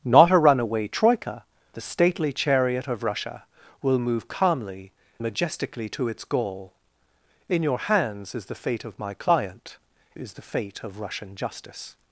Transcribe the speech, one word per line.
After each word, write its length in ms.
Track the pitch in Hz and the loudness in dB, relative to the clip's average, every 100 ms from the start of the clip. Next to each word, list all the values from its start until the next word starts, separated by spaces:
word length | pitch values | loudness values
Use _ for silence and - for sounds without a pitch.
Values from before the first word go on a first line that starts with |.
Not 280 | 127 127 175 | 8 8 8
a 60 | 180 | 8
runaway 500 | 151 135 117 110 107 | 6 4 0 -2 -4
troika, 560 | - 220 240 - 110 _ _ _ | 2 4 4 -4 -10 _ _ _
the 80 | - | -14
stately 500 | - - 175 175 151 | -12 2 2 2 -4
chariot 560 | - 151 135 127 123 131 | -2 2 2 2 0 -4
of 140 | 113 | -2
Russia 420 | 113 104 - - _ _ - _ | -2 -4 -8 -12 _ _ -20 _
will 160 | 135 131 | 2 2
move 300 | 120 117 - | 2 -2 -4
calmly 640 | - 185 151 101 95 95 _ _ _ | 0 2 2 -4 -10 -14 _ _ _
majestically 640 | 117 - 170 - 143 - 110 | -6 -2 -4 -4 -8 -6 -8
to 180 | - 123 | -4 -4
its 160 | 110 | -4
goal. 480 | - 135 107 95 95 _ _ _ _ _ _ _ - | -2 -2 -2 -8 -14 _ _ _ _ _ _ _ -4
In 140 | 175 | 0
your 160 | 156 127 | 0 -2
hands 560 | - 208 123 101 98 | 2 0 0 -6 -8
is 120 | 120 98 | -10 -8
the 80 | |
fate 300 | 110 - 120 | -6 -4 -4
of 140 | 117 - | -6 -8
my 160 | 101 | -10
client, 640 | 98 - 160 98 98 - - _ _ _ - | -4 0 2 0 -10 -20 -20 _ _ _ -12
is 180 | 110 | -12
the 80 | - | -12
fate 380 | - 139 101 - | -6 -6 -6 -10
of 160 | 107 98 | -12 -10
Russian 380 | 104 - 98 98 | -10 -10 -12 -8
justice. 600 | 120 - - - - - _ | -8 -8 -16 -16 -18 -20 _